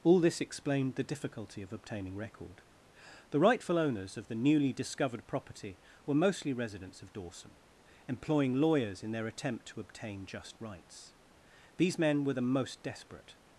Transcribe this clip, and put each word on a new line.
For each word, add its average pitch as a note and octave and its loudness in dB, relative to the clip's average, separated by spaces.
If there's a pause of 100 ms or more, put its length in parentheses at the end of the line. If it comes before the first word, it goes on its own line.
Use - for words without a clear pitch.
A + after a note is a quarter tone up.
All F3 10
this E3 4
explained C3+ -2
the C3+ -2
difficulty A#2 -8
of G2 -10
obtaining G2+ -8
record. F#2+ -12 (680)
The D3 0
rightful F#3 4
owners A#2+ 0
of A2 -10
the A#2+ -4
newly C#3 4
discovered B2 -4
property - -8 (260)
were D3 0
mostly D#3+ 2
residents G2+ -8
of G2 -18
Dawson, - -12 (500)
employing C3+ 2
lawyers C3+ 2
in A2 -4
their A2+ -2
attempt A#2 -4
to - -12
obtain G2 -10
just - -12
rights. - -14 (600)
These E3+ 2
men D3 4
were C#3 0
the B2+ -2
most B2+ 0
desperate. - -12 (220)